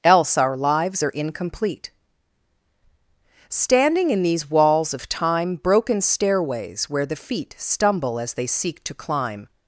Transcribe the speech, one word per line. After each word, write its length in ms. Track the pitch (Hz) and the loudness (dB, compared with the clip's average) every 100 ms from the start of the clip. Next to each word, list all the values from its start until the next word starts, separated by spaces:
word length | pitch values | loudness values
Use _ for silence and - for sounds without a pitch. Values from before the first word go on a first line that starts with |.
Else 340 | 165 185 151 156 | 8 6 6 0
our 200 | 131 131 | 0 0
lives 460 | 143 151 180 190 | 0 0 -2 -2
are 80 | 147 | -4
incomplete, 800 | 143 151 - 175 - 214 151 - _ _ _ _ _ _ _ _ _ _ _ _ _ _ _ _ | -2 -6 -6 -8 -4 -6 -6 -14 _ _ _ _ _ _ _ _ _ _ _ _ _ _ _ _
Standing 600 | - - 254 285 330 359 | -8 2 4 4 2 0
in 100 | 202 | 0
these 260 | 175 170 143 | 0 0 0
walls 460 | 156 151 156 156 | 4 6 4 0
of 140 | 131 - | -8 -8
Time, 480 | - 165 165 175 175 | -4 0 0 -2 -2
Broken 440 | 180 208 233 208 | 2 2 4 -2
stairways, 880 | - - 202 196 151 120 92 98 - | -2 0 0 2 0 -4 -6 -8 -4
where 160 | 143 | -2
the 120 | 143 | -2
feet 400 | 151 - 220 - - | -6 -6 -8 -8 -12
Stumble 640 | - - 208 196 135 117 | -8 0 0 2 -2 -4
as 140 | 120 | -6
they 120 | - 123 | -6 -6
seek 380 | - 180 151 | -4 -6 -8
to 80 | - | -14
climb. 560 | 139 - 147 123 104 101 _ | -14 -6 -4 -4 -8 -16 _